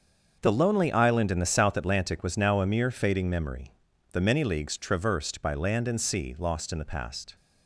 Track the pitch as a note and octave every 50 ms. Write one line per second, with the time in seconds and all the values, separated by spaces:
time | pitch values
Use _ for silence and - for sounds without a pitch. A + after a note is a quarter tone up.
0 | _ _ _ _ _ _ _ _ - A2+ G#2 A2+ D#3+ G3 G#3+ G3+ F3 C#3+ - A2+
1 | A#2+ A#2+ A#2 A#2 A2 G2 F#2+ F2 - - - - G#2+ G2+ - - D2+ F2+ G2 G2
2 | F2 - E2 - - F2+ - G#2+ G#2 G2+ G2+ G2+ F#2+ F#2+ G#2 A#2 A#2+ B2+ A#2+ -
3 | - G2+ G2 F#2+ F#2 F2+ F2 E2+ D#2+ C#2 B1+ A#1+ A#1 - _ _ _ _ _ _
4 | _ _ - F2+ F2+ G#2 B2 D#3 D3+ A2 E2+ D2+ D2 - - - - - G2+ F2
5 | F2+ A2+ G2 D#2 - - - - - D#2 D2 C#2 D#2+ G2 G#2+ A#2 A#2+ A#2+ A#2 A2+
6 | - - - G2 C#2 B1 B1 D#2 F2 E2+ E2 D#2 - - F2 D#2+ C#2+ - - D2
7 | A#1+ A1+ - - - - - _ _ _ _ _ _